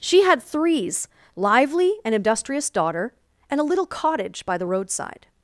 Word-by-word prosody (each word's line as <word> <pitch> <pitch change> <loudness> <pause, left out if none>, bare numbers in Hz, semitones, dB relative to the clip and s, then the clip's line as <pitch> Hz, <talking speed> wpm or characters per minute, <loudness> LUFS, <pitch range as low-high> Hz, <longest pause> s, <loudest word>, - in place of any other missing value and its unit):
She 370 +3 +6
had 355 -8 +5
threes 315 +6 -1 0.3
lively 285 - +3
and 225 - 0
industrious 225 +7 0
daughter 170 +8 -2 0.4
and 285 - -1
a 300 - +2
little 360 +3 0
cottage 315 +1 -3
by 180 -2 -2
the 180 - -5
roadside. 190 +1 -4
275 Hz, 155 wpm, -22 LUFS, 200-330 Hz, 0.4 s, She